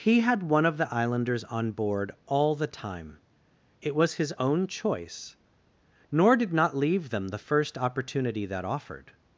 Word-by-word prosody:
He 230 Hz, +2 st, +6 dB
had 240 Hz, -2 st, +3 dB
one 155 Hz, -2 st, +3 dB
of 165 Hz, -2 st, +2 dB
the 160 Hz, -1 st, -1 dB
islanders 120 Hz, 0 st, 0 dB
on 115 Hz, -1 st, -4 dB
board 100 Hz, -1 st, -2 dB
all 150 Hz, +2 st, +2 dB
the 155 Hz, +1 st, -1 dB
time; 85 Hz, -, -11 dB, 0.6 s
it 150 Hz, -, -3 dB
was 160 Hz, +2 st, +3 dB
his 160 Hz, -3 st, -2 dB
own 150 Hz, +9 st, +1 dB
choice, 90 Hz, -, -5 dB, 0.7 s
nor 200 Hz, -, +7 dB
did 235 Hz, -8 st, -1 dB
not 160 Hz, -3 st, +3 dB
leave 155 Hz, +2 st, +1 dB
them 105 Hz, -4 st, -4 dB
the 105 Hz, +2 st, -6 dB
first 150 Hz, +6 st, 0 dB
opportunity 125 Hz, -3 st, -2 dB
that 95 Hz, -1 st, -6 dB
offered." -, -, -7 dB
140 Hz, 165 wpm, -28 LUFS, 110-160 Hz, 0.7 s, nor